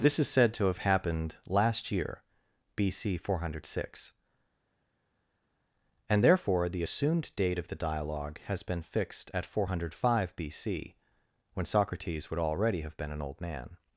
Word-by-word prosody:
This 145 +1 +8
is 150 - +6
said 120 -3 +7
to 105 - +1
have 90 -1 +1
happened 85 -5 +1
"last 110 +4 +2
year" - - -3 0.5
(B 100 -2 +2
C 95 0 0
four 95 +3 -1
hundred 80 -2 -5
six), - - -2 1.9
and 105 -1 +4
therefore 95 - +5
the 85 -1 -3
assumed 150 - +1
date 90 -3 +1
of 85 - -6
the - - -6
dialogue 75 -1 -4
has 100 -3 -3
been 85 -2 -3
fixed - - -2
at - - -2
four 105 -2 -1
hundred 85 -3 -4
five 115 -7 +1
B 80 -4 -6
C, - - -4 0.6
when - - -3
Socrates 90 -6 0
would 80 - -4
already 85 +4 +1
have 80 0 -10
been 75 -2 -5
an 75 0 -6
old 70 +4 -8
man. 85 0 -8
90 Hz, 170 wpm, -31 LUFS, 80-105 Hz, 1.9 s, This